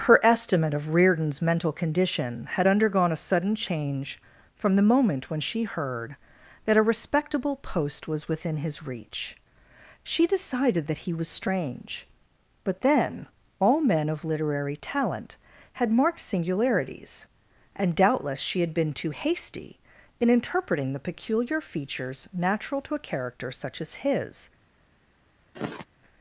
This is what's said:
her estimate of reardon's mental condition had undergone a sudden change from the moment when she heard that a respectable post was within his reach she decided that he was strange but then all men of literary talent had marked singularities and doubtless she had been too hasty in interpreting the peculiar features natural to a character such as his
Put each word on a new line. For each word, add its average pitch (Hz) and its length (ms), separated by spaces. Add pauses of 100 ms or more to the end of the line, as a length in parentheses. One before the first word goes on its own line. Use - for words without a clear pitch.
her 233 180
estimate 180 500
of 151 220
reardon's 165 480
mental 165 280
condition 151 800
had 185 140
undergone 190 460
a 156 60
sudden 190 360
change 143 640 (400)
from 196 200
the 202 40
moment 208 480
when 156 120
she 226 220
heard 131 520 (480)
that 220 140
a 220 40
respectable 277 760
post - 500
was 156 180
within 156 340
his 151 280
reach - 480 (640)
she - 240
decided 247 640
that 165 120
he 175 140
was 165 140
strange - 800 (560)
but 190 160
then 202 480 (320)
all 254 220
men 160 260
of 156 160
literary 147 540
talent - 580 (380)
had 226 180
marked 285 300
singularities 185 1040 (500)
and 185 180
doubtless 156 460
she - 220
had 165 120
been 156 200
too - 160
hasty - 680 (420)
in 233 80
interpreting 196 640
the 139 120
peculiar 240 540
features 135 720
natural 196 460
to 302 160
a 285 100
character 131 460
such - 300
as - 140
his - 520 (1700)